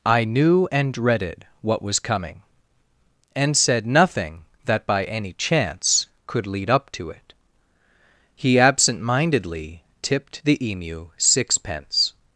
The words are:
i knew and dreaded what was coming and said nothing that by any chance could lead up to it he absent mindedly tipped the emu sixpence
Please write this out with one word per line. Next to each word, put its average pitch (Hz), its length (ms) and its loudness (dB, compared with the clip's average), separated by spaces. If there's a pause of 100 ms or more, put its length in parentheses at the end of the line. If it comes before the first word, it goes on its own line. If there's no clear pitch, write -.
i 117 180 2
knew 156 480 4
and 139 200 0
dreaded 117 540 -2 (160)
what 107 220 -2
was 101 160 -4
coming 95 440 -4 (920)
and 143 220 0
said 117 280 2
nothing 107 600 0 (200)
that 110 220 -2
by 98 160 0
any 104 300 -8
chance - 760 0 (180)
could 107 220 -4
lead 98 240 -4
up 131 220 0
to 82 180 -10
it - 220 -20 (1040)
he 127 240 4
absent 127 400 4
mindedly 98 840 -2 (180)
tipped - 440 -6
the 147 200 4
emu 82 520 -8
sixpence - 960 -2 (220)